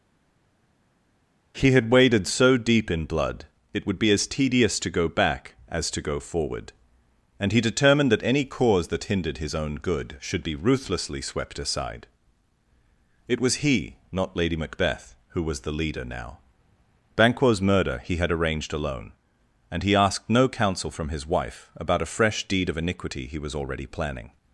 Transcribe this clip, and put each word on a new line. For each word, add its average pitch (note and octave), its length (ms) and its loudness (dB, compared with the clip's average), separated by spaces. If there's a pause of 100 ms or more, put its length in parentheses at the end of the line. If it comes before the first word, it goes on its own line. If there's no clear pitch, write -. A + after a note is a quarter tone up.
(1600)
He C3+ 160 4
had A#2 180 4
waded A#2+ 380 6
so B2+ 300 4
deep A2+ 340 2
in D#2+ 140 -2
blood, C#2 400 -4 (260)
it - 140 -6
would F#2+ 120 -2
be A2 140 2
as G2+ 160 2
tedious B2 520 2
to F#2 100 -4
go F2 180 0
back D#2+ 480 -2 (120)
as E2 240 -4
to E2 100 -6
go D2 160 -4
forward, B1 540 -6 (680)
and G2 140 -2
he A#2 80 4
determined C3+ 500 4
that G#2+ 140 4
any C3 200 2
cause G#2+ 440 2
that - 160 -4
hindered D#2+ 340 -2
his D#2 160 -6
own D2+ 220 -4
good C#2 420 -4
should - 240 -6
be D#2+ 140 -6
ruthlessly E2+ 680 -2
swept - 380 -8
aside. A#1+ 480 -8 (1200)
It A#2 120 0
was B2 220 0
he, A#2+ 360 0 (120)
not F#2 260 -4
Lady E2+ 200 0
Macbeth, D#2 580 -4 (140)
who F2 160 -4
was D2+ 160 -4
the - 100 -8
leader D2+ 340 -4
now. A#1+ 340 -12 (760)
Banquo's A#2 460 4
murder F#2 420 2
he F2+ 140 -4
had E2+ 160 0
arranged D#2+ 400 -2
alone, C2+ 400 -6 (580)
and F#2 140 -6
he G2+ 100 4
asked G2 340 2
no B2 200 4
counsel G2 420 -2
from D2+ 200 -8
his D2+ 140 -6
wife D2+ 520 -4
about E2+ 260 0
a D#2+ 40 -4
fresh - 420 -2
deed F#2 200 0
of D#2+ 80 -4
iniquity D#2+ 520 -6
he D#2 100 -8
was D2 160 -8
already C2+ 320 -6
planning. C2 460 -8 (220)